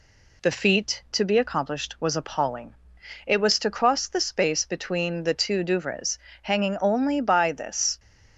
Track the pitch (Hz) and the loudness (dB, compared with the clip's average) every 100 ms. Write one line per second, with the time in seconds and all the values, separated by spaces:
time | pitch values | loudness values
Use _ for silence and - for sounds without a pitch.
0 | _ _ _ _ 175 - 202 196 214 - | _ _ _ _ -2 2 2 2 0 -8
1 | - - 196 214 247 156 139 147 - - | -6 -2 2 2 2 -2 -2 -6 -8 -4
2 | 160 135 - - 139 120 117 - - - | -2 -2 -4 0 0 0 -12 -20 -20 -20
3 | - - - 208 208 - 214 - 240 269 | -20 -12 0 2 2 2 -2 2 2 2
4 | - 370 - - 160 156 - 180 - 175 | -2 -2 -2 0 0 0 -4 -6 -2 -2
5 | 175 170 165 165 - 202 175 185 147 - | 0 0 -2 0 0 0 2 0 -2 -6
6 | - - - - - 202 196 196 202 226 | -8 -8 -14 -12 -2 0 0 0 2 2
7 | 277 285 220 180 170 143 - - - - | 2 0 2 4 2 -2 -8 -4 -4 -4
8 | - - - | -14 -20 -20